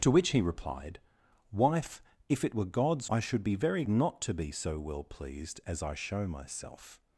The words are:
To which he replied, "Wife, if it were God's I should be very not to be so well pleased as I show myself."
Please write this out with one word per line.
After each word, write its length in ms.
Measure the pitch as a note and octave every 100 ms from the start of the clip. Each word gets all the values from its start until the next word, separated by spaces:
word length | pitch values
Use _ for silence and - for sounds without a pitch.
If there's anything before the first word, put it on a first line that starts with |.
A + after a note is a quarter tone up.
To 100 | C3+
which 180 | D3+ F3+
he 120 | C3+
replied, 580 | F2 E2 D2+ C2 D2 - _ _ _ _ _
"Wife, 500 | G2+ C3+ E3 - - - _ _
if 160 | C#3
it 120 | D3+
were 100 | A2
God's 460 | F#2 A#2+ C#3 D#3 -
I 100 | A#2
should 240 | - A#2
be 120 | G2+ G2+
very 280 | D#3 F#3 B2
not 340 | G#2+ D#3 -
to 120 | -
be 160 | E2 D2+
so 300 | - F2 D#2
well 240 | D2+ D2
pleased 560 | D2 - C#2 C#2+ D2+ - -
as 160 | E2+
I 120 | D#2
show 320 | D2 - G2+ G2
myself." 760 | D2 C2+ - - - - - _